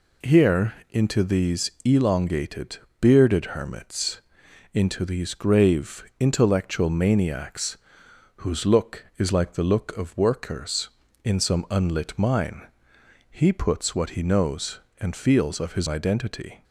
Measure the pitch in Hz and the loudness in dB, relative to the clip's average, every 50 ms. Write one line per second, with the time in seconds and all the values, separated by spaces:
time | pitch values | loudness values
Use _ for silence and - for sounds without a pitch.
0 | _ _ _ _ - 127 151 165 151 107 87 90 104 113 - - - _ - 113 | _ _ _ _ 0 4 6 6 6 6 4 2 0 -2 -4 -10 -20 _ -2 0
1 | 110 107 - 113 95 95 101 92 90 87 87 85 - - _ _ _ 120 135 135 | 0 0 0 -2 0 2 0 0 0 0 -2 -4 -6 -8 _ _ _ 2 2 4
2 | 131 107 95 90 90 85 82 73 71 - - - 65 - - - _ _ _ _ | 4 2 2 0 0 -2 -2 -4 -4 -6 -10 -12 -12 -12 -14 -20 _ _ _ _
3 | - 117 131 135 135 117 104 85 - - - 71 71 73 62 57 - _ - - | 4 6 8 8 6 6 4 0 -2 -4 -10 -10 -10 -10 -12 -14 -14 _ -10 -8
4 | - - - - _ _ _ _ _ _ - - _ _ _ 107 98 95 - - | -8 -8 -8 -12 _ _ _ _ _ _ -20 -20 _ _ _ 0 0 0 0 -4
5 | 92 90 92 90 87 78 - _ - 101 104 104 104 95 85 76 - - - - | -6 -4 -4 -4 -4 -6 -8 _ 0 4 6 6 6 6 4 2 -2 -8 -16 -20
6 | - - _ _ 127 135 135 - 123 101 98 92 - - - - 90 82 82 85 | -20 -20 _ _ 0 0 2 2 4 4 4 0 0 -4 -2 -2 0 0 2 2
7 | 90 98 110 107 92 82 69 65 - - _ - - - - _ _ _ _ _ | 2 2 2 2 0 -2 -4 -8 -10 -12 _ -10 -10 -10 -10 _ _ _ _ _
8 | - - - _ _ _ _ - - 95 85 82 - 98 110 113 - - - - | -20 -20 -20 _ _ _ _ -10 -8 -6 -6 -2 2 4 2 2 2 -2 -20 -20
9 | - _ _ - 101 90 98 87 87 - - - 85 87 101 113 - - - - | -20 _ _ -4 -2 0 0 0 0 -2 -4 -4 0 0 0 -2 -2 -8 -12 -12
10 | 90 85 _ - 98 110 127 - - - 85 64 64 - - - - - _ _ | -12 -10 _ 0 0 0 0 -2 -8 -12 -12 -12 -10 -8 -8 -8 -8 -10 _ _
11 | _ _ _ _ _ 117 98 92 - - 92 85 87 - 98 98 92 85 82 80 | _ _ _ _ _ -2 -2 -2 0 0 0 -2 -2 -2 -2 0 0 0 -2 -4
12 | 76 - - - 98 117 131 113 80 76 - - - - _ _ _ _ _ _ | -6 -6 -4 -2 0 0 0 0 -2 -4 -8 -16 -20 -20 _ _ _ _ _ _
13 | _ _ _ _ _ _ - - 147 185 190 - - - 80 - - - - 90 | _ _ _ _ _ _ -4 0 2 2 2 0 -2 -2 -2 -2 -6 -6 -4 -4
14 | 82 - - 90 85 87 98 101 90 73 69 82 - - - - _ _ _ _ | -4 -4 -4 -4 -2 0 2 2 2 0 -4 -6 -10 -12 -12 -16 _ _ _ _
15 | - 87 - - - 127 135 123 80 73 - - 85 85 - 98 85 78 76 78 | -8 -8 -8 -4 0 2 2 2 2 0 -4 -8 -8 -6 -4 -4 -4 -4 -6 -4
16 | - 95 101 117 123 110 - - - - - _ _ _ | -2 -2 -2 -2 -4 -8 -10 -12 -14 -16 -18 _ _ _